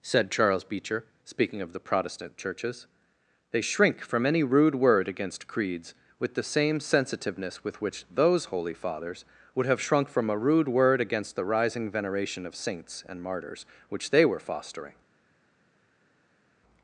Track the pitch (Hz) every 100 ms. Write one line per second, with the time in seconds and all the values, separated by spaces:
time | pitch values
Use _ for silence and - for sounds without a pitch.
0 | - 127 98 - 107 95 - 98 - 110
1 | - _ - - 113 107 85 92 - 98
2 | 82 - 85 - 98 90 120 123 - _
3 | _ _ _ _ _ 117 - - 202 -
4 | - 120 127 165 135 139 156 139 127 104
5 | 92 90 98 - - - 98 87 82 -
6 | _ _ 123 - - 151 151 156 - 147
7 | 127 110 - 92 92 - 104 - 101 -
8 | - 87 160 180 - 92 85 82 92 78
9 | 85 92 - _ _ - 127 127 - 147
10 | 135 - 110 107 127 160 143 123 131 131
11 | 113 110 101 - 95 110 117 120 110 104
12 | 98 98 98 - 87 - - 87 - -
13 | - 92 90 92 76 - - - _ 101
14 | - 143 156 85 - 80 - - 73 _
15 | _ _ _ _ _ _ _ _ _ _
16 | _ _ _ _ _ _ _ _